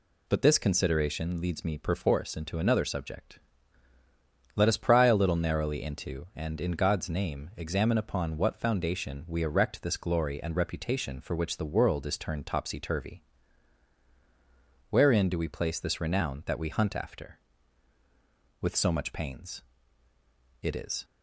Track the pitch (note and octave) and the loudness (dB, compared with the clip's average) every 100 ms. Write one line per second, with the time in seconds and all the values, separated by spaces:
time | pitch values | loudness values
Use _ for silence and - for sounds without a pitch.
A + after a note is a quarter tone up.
0 | _ _ _ G2+ - - G#2 F2+ F2 D#2+ | _ _ _ 4 4 4 2 2 2 2
1 | D2 - E2+ F2 F2 E2+ E2 D2+ - E2+ | 2 -2 -4 -2 -2 -2 -4 -4 -2 0
2 | - A2+ - D#2+ D2+ E2 F#2+ A#2+ D2+ C#2+ | 2 2 0 -8 -6 -2 2 2 0 -6
3 | - - _ - _ _ _ _ _ _ | -8 -14 _ -20 _ _ _ _ _ _
4 | _ _ _ _ _ - G#2+ - - B2 | _ _ _ _ _ 4 4 4 4 6
5 | B2 G#2+ F#2+ E2+ E2 D#2 D#2 D2+ D2+ D2 | 8 6 4 2 2 2 0 -2 -4 -6
6 | D2 C2+ F2 - D#2+ D#2 F2 E2+ F#2+ G2+ | -8 -10 -12 -8 -6 -2 -2 2 2 2
7 | - E2 F#2+ C#2+ D#2+ - D#2+ F#2+ A2 A2+ | 0 -2 -2 -4 -10 -10 -4 0 2 2
8 | - G2 E2 D#2 G2+ - A#2 G#2 E2+ F2 | 0 -2 -2 0 0 0 -2 0 -2 -2
9 | - C#2 E2+ E2+ D#2+ D#2+ G#2+ - F2 - | -6 -8 -4 -2 2 2 0 -2 -6 -4
10 | E2+ E2+ D2+ C#2+ E2+ E2 F2 - - C3+ | 0 0 0 -4 -2 -2 -2 -4 -4 -4
11 | - C2 - E2+ E2+ - D#2 F2 A#2+ D2 | -4 -8 -4 -2 -2 -4 -2 2 2 2
12 | C2+ - - D2+ C#2 D2+ - C#2+ - D2+ | -4 -6 -4 -6 -2 -4 -4 -10 -4 -4
13 | C2+ F#2 _ _ _ _ _ _ _ _ | -4 -14 _ _ _ _ _ _ _ _
14 | _ _ _ _ _ _ _ _ _ G#2+ | _ _ _ _ _ _ _ _ _ 4
15 | C#3+ A2+ F#2+ E2+ E2 - E2+ - F2 - | 6 6 4 0 -4 -2 -2 -2 -4 -2
16 | E2 F#2+ D#2 C#2 - D#2 D#2 - G#2 - | 0 0 0 -4 -4 -4 -2 0 0 -2
17 | - - - - _ _ _ _ _ _ | -8 -12 -16 -18 _ _ _ _ _ _
18 | _ _ _ _ _ _ F2+ - F#2 D#2+ | _ _ _ _ _ _ -2 2 2 0
19 | - - D2 C2 F2 - _ _ _ _ | -2 -6 -8 -8 -14 -16 _ _ _ _
20 | _ _ _ _ _ _ D#2+ C#2 - - | _ _ _ _ _ _ -4 -4 -8 -10
21 | - _ | -12 _